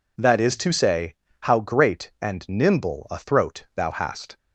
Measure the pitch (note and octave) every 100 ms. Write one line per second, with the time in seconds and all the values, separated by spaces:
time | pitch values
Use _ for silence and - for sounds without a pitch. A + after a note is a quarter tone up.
0 | _ - B2 A2+ A#2 - F3+ D#3+ G#2+ E2+
1 | E2 _ _ _ - A#2 G#2 A#2+ C#3 F#2
2 | - _ G#2+ F#2 - G2 E3+ F3 F#2 D2
3 | - F2 - C#3 E2+ - - - E2 -
4 | E2+ - - - _